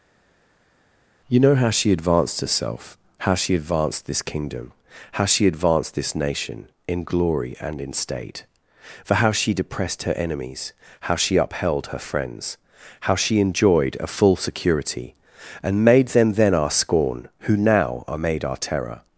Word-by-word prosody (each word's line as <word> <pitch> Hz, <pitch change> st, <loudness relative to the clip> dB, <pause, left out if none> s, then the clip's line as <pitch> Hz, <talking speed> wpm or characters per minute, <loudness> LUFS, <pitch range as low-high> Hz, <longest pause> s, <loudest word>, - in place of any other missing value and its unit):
You 125 Hz, -, +4 dB
know 140 Hz, +2 st, +7 dB
how 120 Hz, -3 st, +3 dB
she 105 Hz, -1 st, +3 dB
advanced 85 Hz, -1 st, +1 dB
herself, -, -, -3 dB, 0.2 s
how 95 Hz, -, +1 dB
she 90 Hz, 0 st, 0 dB
advanced 80 Hz, -2 st, -2 dB
this -, -, -2 dB
kingdom, 70 Hz, -6 st, -8 dB, 0.4 s
how 100 Hz, -, 0 dB
she 100 Hz, +1 st, +5 dB
advanced 80 Hz, -2 st, +1 dB
this -, -, -3 dB
nation, 70 Hz, -2 st, -5 dB, 0.2 s
in 90 Hz, -1 st, -4 dB
glory 80 Hz, -8 st, -2 dB
and 75 Hz, -2 st, -8 dB
in 70 Hz, -1 st, -9 dB
State; -, -, -6 dB, 0.6 s
for -, -, +1 dB
how 110 Hz, -2 st, +4 dB
she 105 Hz, 0 st, +1 dB
depressed 95 Hz, -1 st, -4 dB
her -, -, -1 dB
enemies, 70 Hz, -7 st, -6 dB, 0.3 s
how -, -, -1 dB
she -, -, +3 dB
upheld 70 Hz, -, -1 dB
her -, -, -8 dB
friends; 65 Hz, -5 st, -6 dB, 0.4 s
how -, -, +1 dB
she 110 Hz, -, +2 dB
enjoyed 90 Hz, -8 st, +3 dB
a -, -, -6 dB
full 95 Hz, -3 st, +4 dB
security, -, -, -3 dB, 0.5 s
and 100 Hz, +3 st, 0 dB
made 125 Hz, +2 st, +7 dB
them 115 Hz, -3 st, +4 dB
then 105 Hz, -3 st, +4 dB
our 75 Hz, -3 st, +1 dB
scorn, 65 Hz, -, +1 dB
who 110 Hz, -, +1 dB
now 100 Hz, -, +2 dB
are 75 Hz, -, -6 dB
made 80 Hz, -1 st, -3 dB
our 65 Hz, -3 st, -4 dB
terror 65 Hz, +1 st, -5 dB
85 Hz, 155 wpm, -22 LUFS, 70-105 Hz, 0.6 s, know